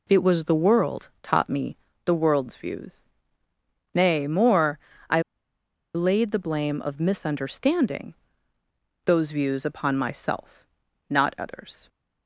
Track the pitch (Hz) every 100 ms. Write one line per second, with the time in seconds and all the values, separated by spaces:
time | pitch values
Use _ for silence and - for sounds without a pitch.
0 | _ 190 185 170 156 160 180 233 143 127
1 | - _ - 160 - 143 127 - _ _
2 | - 170 160 147 127 - 85 - - -
3 | _ _ _ _ _ _ _ _ _ 175
4 | 180 156 143 165 240 185 156 147 _ -
5 | - 165 - _ _ _ _ _ _ 170
6 | 180 202 226 214 170 151 147 147 147 139
7 | 170 196 160 147 139 - 269 349 277 -
8 | - - _ _ _ _ _ _ _ _
9 | - 170 156 151 139 135 - - 147 135
10 | 127 - - - - _ _ _ _ _
11 | _ 143 143 - - - - - - _
12 | _ _